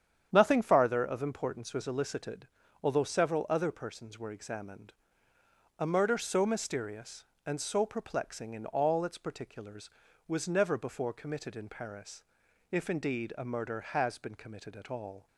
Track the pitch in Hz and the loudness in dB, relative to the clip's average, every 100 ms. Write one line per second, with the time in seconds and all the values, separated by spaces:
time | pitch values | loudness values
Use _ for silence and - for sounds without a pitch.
0 | _ _ _ 185 208 262 - 151 123 120 | _ _ _ 8 10 6 8 8 8 4
1 | 127 131 143 131 131 127 117 131 123 131 | 0 -2 -4 -2 -4 -4 -6 -4 -2 -2
2 | 143 135 - - - _ _ _ 147 139 | -2 -4 -6 -10 -14 _ _ _ 2 2
3 | 143 - 165 160 - 160 170 - 113 - | 2 2 2 2 2 2 0 -2 -10 -10
4 | 113 107 110 107 - 110 101 95 107 _ | -16 -10 -10 -8 -8 -8 -8 -14 -20 _
5 | _ _ _ _ _ _ _ - 160 180 | _ _ _ _ _ _ _ -6 0 4
6 | 208 233 - 185 208 226 - 139 107 104 | 4 2 2 2 2 0 -2 -4 -4 -10
7 | 117 - _ _ - 147 - 202 208 165 | -14 -18 _ _ -6 -6 0 0 0 -4
8 | - 139 - - 113 110 110 139 147 165 | -4 -4 -4 -10 -10 -8 -4 2 4 2
9 | 170 - 165 - 131 - 104 104 - _ | -2 -6 -10 -8 -12 -10 -12 -14 -18 _
10 | _ _ - 160 - 180 190 135 127 - | _ _ -4 -2 2 2 4 2 -2 -4
11 | 123 - 151 147 - 110 107 - 117 101 | -4 -4 -8 -8 -8 -10 -12 -10 -10 -10
12 | 101 - _ _ _ _ _ 180 - 170 | -14 -18 _ _ _ _ _ -2 0 -2
13 | 147 123 113 - 123 120 113 110 - 151 | 0 -2 -4 -6 -4 -4 -4 -6 -2 0
14 | 123 - 117 107 113 104 - 104 - 123 | 0 -2 -12 -12 -14 -12 -14 -14 -10 -8
15 | 104 98 _ | -8 -14 _